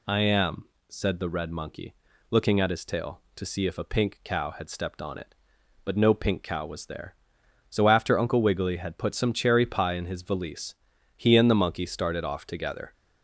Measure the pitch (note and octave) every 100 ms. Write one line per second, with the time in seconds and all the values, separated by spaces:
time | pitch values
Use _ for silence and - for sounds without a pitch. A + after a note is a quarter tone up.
0 | - G2+ G#2 G2+ F2+ - - _ _ -
1 | G2 F2+ F2+ F2 E2 E2 D#2 - F2 _
2 | _ _ _ A2+ - G2+ F#2 F2 - E2+
3 | E2+ - _ - F#2+ - F#2+ - E2 A2
4 | G#2 - - F2+ D2 - D#2 - D#2+ -
5 | D2+ - - _ _ _ _ _ - F#2+
6 | G#2+ G#2+ G#2+ F2 - D#2+ D#2 D#2+ - -
7 | - _ _ _ _ _ _ - G#2 A2
8 | - G2+ A#2 B2 G#2+ F#2 F#2 F2+ F2+ -
9 | A2 - A#2+ - B2 A#2+ A#2+ - F2+ F2+
10 | F2 F#2 F2+ F#2+ F2 - - - _ _
11 | _ _ A#2+ A#2 A#2 G#2+ F2+ F2 F2 -
12 | E2+ E2+ D2+ D2 - F2 D#2 - - _
13 | _ _